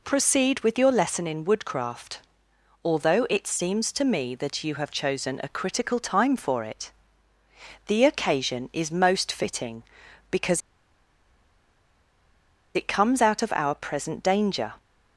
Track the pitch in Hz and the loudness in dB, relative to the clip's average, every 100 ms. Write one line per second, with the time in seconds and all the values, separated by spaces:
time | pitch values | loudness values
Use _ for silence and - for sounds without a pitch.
0 | - 277 - 277 262 269 226 226 269 240 | 0 0 2 2 2 2 0 4 4 4
1 | 170 - 170 156 160 214 - 143 120 120 | 0 -2 -4 -4 0 0 0 -4 -6 -8
2 | - - _ _ _ _ _ _ 170 160 | -14 -16 _ _ _ _ _ _ -2 2
3 | 160 190 - - - - 175 208 220 - | 4 2 2 -2 -2 -4 0 0 -2 0
4 | 277 180 123 127 143 - 156 143 147 - | 2 2 -2 -4 -6 -4 -6 -4 -6 -2
5 | 143 135 135 135 - - 190 - 240 240 | -2 -2 -4 -6 -6 -4 -4 -2 -2 -2
6 | - 190 254 262 - 127 110 - - _ | 0 2 2 2 0 -2 -2 -10 -14 _
7 | _ _ _ _ _ _ - - - 214 | _ _ _ _ _ _ -20 -20 -2 4
8 | 277 - 190 143 - 123 127 160 160 170 | 4 4 0 0 0 -6 -6 -6 -4 2
9 | 180 190 - - 175 - 120 113 - - | 4 4 -2 -4 -4 -4 -8 -10 -16 -20
10 | - - _ 190 - 170 _ _ _ _ | -20 -20 _ -4 0 -2 _ _ _ _
11 | _ _ _ _ _ _ _ _ _ _ | _ _ _ _ _ _ _ _ _ _
12 | _ _ _ _ _ _ _ - - - | _ _ _ _ _ _ _ -6 -2 2
13 | 214 254 220 208 220 - 147 151 - 143 | 2 4 4 2 -2 0 0 -2 -4 -6
14 | 160 - 185 202 208 185 107 - _ _ | -4 -2 2 2 2 0 -6 -8 _ _
15 | _ | _